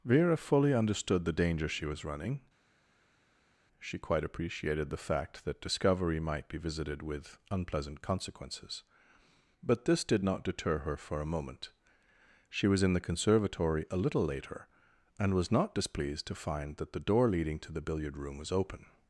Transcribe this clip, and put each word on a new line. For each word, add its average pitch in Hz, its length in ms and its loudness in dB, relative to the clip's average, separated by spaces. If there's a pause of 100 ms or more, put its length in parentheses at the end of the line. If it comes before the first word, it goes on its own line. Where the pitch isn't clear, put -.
Vera 160 320 6
fully 143 380 4
understood 104 520 2
the 82 80 2
danger 82 340 2
she - 180 -4
was 76 200 -6
running, 80 360 -6 (1400)
she - 180 -8
quite 80 240 0
appreciated 78 680 -4
the 76 140 -6
fact - 400 -4
that - 160 -6
discovery 87 600 2
might 76 280 -4
be 85 100 -8
visited 76 440 -6
with 76 360 -8 (120)
unpleasant 76 520 -4
consequences. - 800 -8 (760)
But - 240 0
this - 200 2
did 101 200 2
not 95 220 0
deter 82 360 -2
her 71 180 -2
for - 240 -6
a 78 100 -4
moment. 69 380 -6 (800)
She - 180 2
was 98 160 6
in 92 80 6
the 87 80 4
conservatory 87 920 2
a 95 60 -4
little 107 300 2
later, - 420 -6 (500)
and 98 160 2
was 90 160 2
not 156 240 4
displeased 73 540 -4
to 92 80 -6
find 76 400 -6
that - 160 -8
the 87 80 -6
door 113 300 4
leading 78 300 0
to - 120 -14
the 78 100 -6
billiard 76 360 -4
room 71 200 -8
was 78 140 -8
open. 92 340 -2 (240)